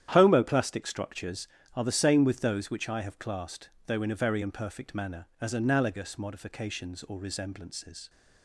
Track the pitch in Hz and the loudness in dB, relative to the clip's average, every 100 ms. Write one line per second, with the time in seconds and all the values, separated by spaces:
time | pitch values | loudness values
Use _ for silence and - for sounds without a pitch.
0 | - 180 196 151 110 135 - 117 - - | 6 8 10 8 4 0 0 -6 -8 -6
1 | - - 90 95 - _ _ - 120 - | -8 -6 -8 -8 -12 _ _ -4 -2 2
2 | 151 147 135 123 123 101 98 113 - 113 | 6 6 6 4 0 0 -4 -6 -4 -6
3 | 101 - 117 98 85 - - _ - 110 | -6 -8 -6 -6 -8 -14 -18 _ -4 -2
4 | 107 107 120 107 101 - 104 - - 104 | 0 0 0 0 -4 -6 -8 -8 -8 -6
5 | 98 85 87 _ 113 117 117 139 123 98 | -6 -8 -14 _ -4 0 2 4 2 -2
6 | 92 - 101 - 101 - 107 - 90 87 | -10 -8 -8 -8 -14 -8 -8 -8 -10 -12
7 | - 95 98 - 95 95 85 - - 82 | -12 -10 -8 -6 -8 -10 -12 -12 -14 -18
8 | - _ _ _ | -18 _ _ _